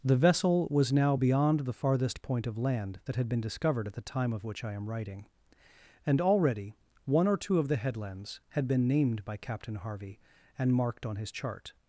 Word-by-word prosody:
The 135 0 +5
vessel 175 +4 +5
was 140 -3 +3
now 140 0 +5
beyond 135 +3 +3
the 125 - -3
farthest 130 0 0
point 120 -3 -3
of 115 -1 -6
land 115 -7 -2
that 130 -3 -6
had 125 -2 0
been 120 -1 -1
discovered 115 +1 -1
at 105 - -9
the 120 - -8
time 125 -3 -2
of 110 0 -6
which 110 +1 -7
I 110 - -5
am 100 +1 -7
writing, 105 -3 -7 0.8
and 140 +2 +3
already 135 - +2 0.3
one 160 +8 +4
or 205 - +4
two 190 -2 +1
of 145 - 0
the 150 - +2
headlands 105 -7 -6
had 145 -3 -1
been 125 -1 +2
named 125 -7 +2
by 105 - -7
Captain 110 0 -8
Harvey 100 0 -9 0.4
and 130 -1 +2
marked 125 0 0
on 105 -3 -5
his 110 -1 -7
chart. - - -8
125 Hz, 205 wpm, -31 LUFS, 110-140 Hz, 0.8 s, The